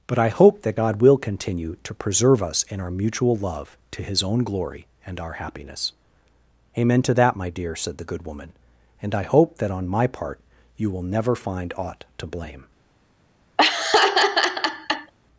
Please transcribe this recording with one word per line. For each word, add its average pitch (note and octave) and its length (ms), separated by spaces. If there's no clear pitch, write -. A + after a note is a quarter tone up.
But B2+ 120
I A2+ 100
hope G3+ 340
that G#2+ 120
God A2 280
will C3+ 160
continue F#2 640
to - 120
preserve A2+ 480
us D#2+ 260
in G2 120
our F#2 100
mutual A2 460
love, D#2+ 400
to - 120
His F#2+ 200
own A2 220
glory F#2 420
and F#2 140
our E2 140
happiness." - 580
"Amen A#2+ 260
to C3 120
that, B2 200
my F#2 140
dear," E2+ 260
said D#2 220
the E2+ 120
good E2 160
woman, D#2 280
"and G#2 100
I G2+ 100
hope D#3 340
that G#2 140
on F#2 180
my A2 180
part D2+ 320
you G#2+ 120
will F2+ 140
never A2 320
find F2+ 400
aught F2 300
to F#2 100
blame." D2+ 380